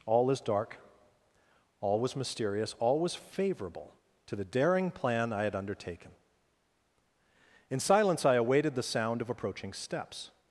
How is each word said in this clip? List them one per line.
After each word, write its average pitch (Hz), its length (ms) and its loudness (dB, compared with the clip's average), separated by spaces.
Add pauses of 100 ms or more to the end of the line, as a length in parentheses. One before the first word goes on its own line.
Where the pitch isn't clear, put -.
All 120 260 4
is 135 100 0
dark, 107 360 -2 (1000)
all 104 200 0
was 123 160 -2
mysterious, 107 640 -4
all 127 200 2
was 170 160 -2
favorable 101 800 -6 (320)
to - 80 -8
the 101 100 -4
daring 170 460 2
plan 117 420 0
I 104 100 -2
had 104 120 -2
undertaken. 95 560 -8 (1600)
In 131 100 -2
silence 196 460 4
I 131 100 8
awaited 131 400 4
the 123 80 0
sound 117 380 -2
of 113 80 -6
approaching 98 440 -6
steps. - 580 -10 (180)